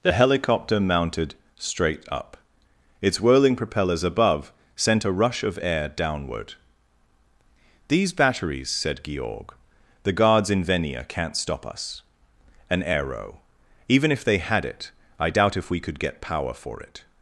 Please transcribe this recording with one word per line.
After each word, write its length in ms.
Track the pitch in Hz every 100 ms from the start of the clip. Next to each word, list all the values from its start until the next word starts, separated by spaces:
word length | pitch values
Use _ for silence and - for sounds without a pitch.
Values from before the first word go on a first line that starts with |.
The 80 | 92
helicopter 680 | 90 127 135 131 113 - 107
mounted 560 | 95 87 85 82 78 - _
straight 480 | _ - - 82 78 -
up; 260 | 71 - - _ _ _ _ _ _
its 200 | 101 90
whirling 340 | 113 131 135
propellers 480 | 123 110 110 92 85
above 480 | 87 90 110 76 - _ _
sent 300 | - - 110
a 60 | 104
rush 320 | 92 117 120
of 160 | 107 85
air 300 | 87 80 76
downward. 640 | - 80 76 69 57 - - _ _ _ _ _ _ _ _ _ _ _ _ -
"These 240 | 160 196
batteries," 560 | - 135 123 85 67 65
said 340 | - 80 69
Georg. 500 | 76 71 60 53 - _ _ _ _ _
"The 80 | 101
guards 380 | 92 110 110 98
in 140 | 98
Venia 400 | 87 90 78 62 -
can't 280 | - 80 -
stop 300 | - 73 -
us. 360 | - - - _ _ _ _ _ _ _
An 120 | 90
aero 560 | 80 76 67 58 50 - _ _ _ _ -
even 220 | 131 156
if 120 | 143
they 140 | - 101
had 260 | - 107
it 280 | 69 - - _ _ _
I 100 | 80
doubt 280 | 104 101 95
if 140 | -
we 100 | 87
could 180 | 87 73
get 220 | 76 -
power 340 | - 80 64
for 260 | 58 62 55
it. 240 | - - _ _